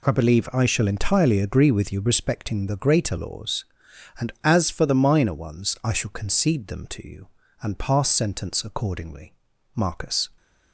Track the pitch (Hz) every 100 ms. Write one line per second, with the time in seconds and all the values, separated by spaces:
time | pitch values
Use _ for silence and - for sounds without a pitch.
0 | - 127 120 120 - 127 127 - 104 101
1 | - 196 151 101 98 131 147 104 101 98
2 | 107 - - 120 - 107 98 101 135 160
3 | 147 82 - - - - - _ _ -
4 | - - 113 - 151 175 160 - 151 131
5 | 135 156 117 76 82 78 101 - 113 104
6 | 104 - 101 - 156 160 101 78 - -
7 | - - - _ _ _ 110 92 - 139
8 | 139 - 107 92 95 - - - 104 87
9 | 82 71 - _ _ _ _ - 95 -
10 | - - - _ _ _ _